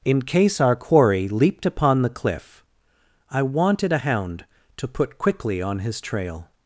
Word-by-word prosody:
In 135 0 +1
case 185 +9 +2
our 125 -3 +4
quarry 105 -12 +3
leaped 145 - +1
upon 145 -7 +2
the 120 - 0
cliff - - -7 0.7
I 135 +1 -1
wanted 180 +8 0
a 160 - +3
hound 105 - -4 0.3
to - - -6
put - - -4
quickly 120 - -2
on 100 +2 -4
his 110 +2 -6
trail. 85 -6 -8
130 Hz, 160 wpm, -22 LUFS, 100-160 Hz, 0.7 s, our